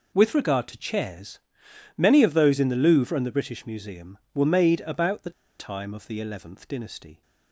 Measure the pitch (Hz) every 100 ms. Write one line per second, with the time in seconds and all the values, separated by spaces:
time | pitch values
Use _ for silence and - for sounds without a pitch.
0 | _ 185 220 302 160 131 - - - 220
1 | 110 85 101 - _ _ - - - -
2 | 175 294 214 156 147 139 135 123 156 156
3 | 123 151 123 131 - 117 - 110 98 87
4 | 87 98 _ 139 143 185 170 170 160 147
5 | 170 202 - _ _ _ - 98 101 104
6 | - 107 110 101 - 92 - 131 110 -
7 | 80 80 _ _ _